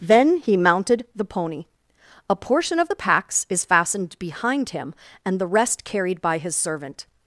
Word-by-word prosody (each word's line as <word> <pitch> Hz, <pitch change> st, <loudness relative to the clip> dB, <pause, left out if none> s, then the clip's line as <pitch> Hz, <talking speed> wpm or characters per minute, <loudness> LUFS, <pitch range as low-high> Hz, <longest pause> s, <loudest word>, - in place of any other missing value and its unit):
Then 250 Hz, -, +6 dB
he 225 Hz, -, +1 dB
mounted 190 Hz, +8 st, +3 dB
the 215 Hz, -, -3 dB
pony; 165 Hz, -5 st, -6 dB, 0.6 s
a -, -, +2 dB
portion 335 Hz, +6 st, 0 dB
of 345 Hz, -, +1 dB
the 405 Hz, -, -3 dB
packs -, -, +1 dB
is 190 Hz, -2 st, 0 dB
fastened 175 Hz, 0 st, +2 dB
behind 240 Hz, -, -3 dB
him, 155 Hz, -2 st, -9 dB, 0.3 s
and 190 Hz, 0 st, -1 dB
the 190 Hz, -, -2 dB
rest 225 Hz, +4 st, +1 dB
carried 185 Hz, -4 st, -3 dB
by 165 Hz, -2 st, 0 dB
his 165 Hz, -1 st, -5 dB
servant. 155 Hz, -4 st, -4 dB
185 Hz, 175 wpm, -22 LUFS, 170-235 Hz, 0.6 s, Then